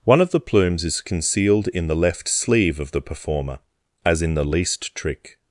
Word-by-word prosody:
One - - +7
of 180 0 +3
the 170 - +3
plumes 90 - +1
is 80 - -1
concealed 100 +5 +1
in 90 -2 -3
the 80 -1 -1
left 85 +1 0
sleeve 100 -10 +2
of 70 -1 -8
the - - -3
performer, 70 -3 -6 0.4
as 85 -1 +2
in 80 -1 -1
the 75 -2 0
least 80 +5 -2
trick. - - -8
85 Hz, 195 wpm, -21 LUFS, 80-100 Hz, 0.4 s, One